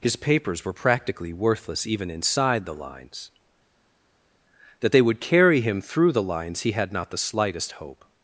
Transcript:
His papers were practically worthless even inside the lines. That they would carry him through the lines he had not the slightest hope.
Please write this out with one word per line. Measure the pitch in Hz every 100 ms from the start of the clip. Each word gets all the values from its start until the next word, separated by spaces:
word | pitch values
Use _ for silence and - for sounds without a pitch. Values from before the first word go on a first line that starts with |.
His | 123
papers | - 151 151 123 85
were | -
practically | - 127 120 - - 87
worthless | 85 110 110 - 80
even | 107 107 90
inside | 82 - - 135 117
the | 87
lines. | 76 69 65 64 - - _ _ _ _ _ _ _ _ _ _ _ _ _ - _
That | 110
they | 135
would | 117 110
carry | - 170 180 147
him | 113 98
through | - 156 170
the | 120
lines | 95 82 85 87
he | 117
had | 107 95
not | 95 85
the | 90
slightest | - 107 104 85 -
hope. | - 76 65 _ _